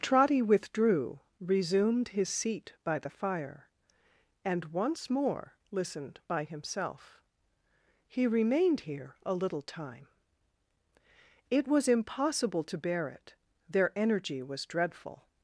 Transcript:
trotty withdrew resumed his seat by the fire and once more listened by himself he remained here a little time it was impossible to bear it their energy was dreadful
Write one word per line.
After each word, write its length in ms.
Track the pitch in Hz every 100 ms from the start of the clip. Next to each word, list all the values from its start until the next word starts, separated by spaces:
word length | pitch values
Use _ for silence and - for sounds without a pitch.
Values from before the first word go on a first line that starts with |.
trotty 400 | - 262 285 277
withdrew 760 | 214 202 - - 226 170 117 - _ _
resumed 680 | 175 196 170 196 214 240 240
his 180 | 202 185
seat 460 | - - 120 - -
by 160 | - 156
the 100 | 139
fire 600 | - 196 180 139 - - _ _ _ _ _ _ _
and 220 | 196 180
once 440 | 165 170 240 330 -
more 440 | 262 277 160 - _ _
listened 480 | 196 175 156 139 - -
by 160 | 165
himself 800 | 151 156 - 202 170 - - - _ _ _ _ _ _ _ _ _
he 200 | - 254
remained 540 | 226 220 277 370 294
here 340 | 156 143 131 -
a 80 | -
little 280 | 180 185 156
time 460 | - - 143 123 139 _ _ _ _ _ _ _ _ _ _ - - _ _
it 180 | 269 269
was 200 | 294 262
impossible 760 | 240 220 - 294 294 214 170
to 120 | 151 175
bear 300 | 175 175 143
it 280 | - - _ _ _ _
their 240 | 190 185 202
energy 460 | 220 208 - 135
was 240 | 127 139 -
dreadful 600 | 165 170 - - - _ _